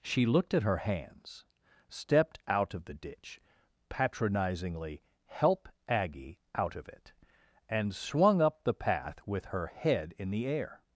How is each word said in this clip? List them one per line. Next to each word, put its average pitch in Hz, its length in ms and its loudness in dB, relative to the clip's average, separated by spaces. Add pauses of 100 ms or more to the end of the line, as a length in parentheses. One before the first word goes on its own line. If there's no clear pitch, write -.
She - 240 2
looked 127 280 4
at 170 100 4
her 98 140 2
hands, - 680 -6 (440)
stepped - 580 2
out 101 260 0
of 85 120 -10
the - 80 -12
ditch, - 460 -14 (500)
patronizingly 92 1120 -2 (240)
help - 440 0 (180)
Aggie 82 520 -2 (160)
out 87 200 0
of 76 120 -10
it, - 260 -20 (560)
and 107 260 0
swung 185 460 4
up 156 220 0
the 120 100 2
path 76 520 -2
with 98 200 -4
her 87 220 -4
head 85 500 -2
in 95 120 -6
the 107 160 -2
air. 135 360 -6 (140)